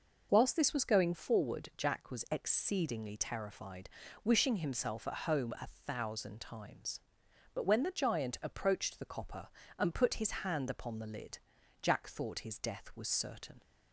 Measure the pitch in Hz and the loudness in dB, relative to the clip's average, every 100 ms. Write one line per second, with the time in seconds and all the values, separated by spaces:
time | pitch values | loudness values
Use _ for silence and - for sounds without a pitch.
0 | _ _ _ 208 254 - 302 285 - 208 | _ _ _ 6 6 4 2 2 6 6
1 | 175 175 - 226 131 110 - - 147 - | 6 2 4 4 4 -2 -6 -2 0 0
2 | - 123 - 156 - - - 196 160 113 | -6 -8 -2 -2 -2 -4 0 0 0 -2
3 | 107 104 - 117 104 - 98 92 - - | -4 -4 -4 -2 -4 -8 -10 -10 -12 -16
4 | - - 214 233 269 208 151 131 120 107 | -18 -6 2 4 4 2 0 -2 -2 -2
5 | - - - 151 117 - 123 - - 123 | -4 -4 2 2 2 -4 -8 -10 -6 -4
6 | 110 107 110 110 - 113 104 - - - | -4 -4 -8 -10 -10 -10 -10 -10 -10 -10
7 | _ _ _ _ - - 180 220 330 - | _ _ _ _ -8 -2 4 4 2 0
8 | 262 175 127 - - - 196 190 - - | 0 2 0 -4 -6 0 2 2 -2 -6
9 | - - - 92 - - - - 170 - | -8 -6 -6 -8 -10 -16 -20 -2 0 4
10 | 240 - 220 - 190 156 131 - 123 110 | 4 4 -2 -2 -2 0 -2 -4 -6 -6
11 | 110 107 98 - _ _ _ _ - 151 | -6 -8 -10 -14 _ _ _ _ 2 2
12 | - - 120 87 110 - 117 98 - - | 0 -6 -4 -4 -8 -6 -6 -6 -10 -10
13 | 110 - 107 107 - - _ _ _ | -4 -4 -4 -8 -14 -18 _ _ _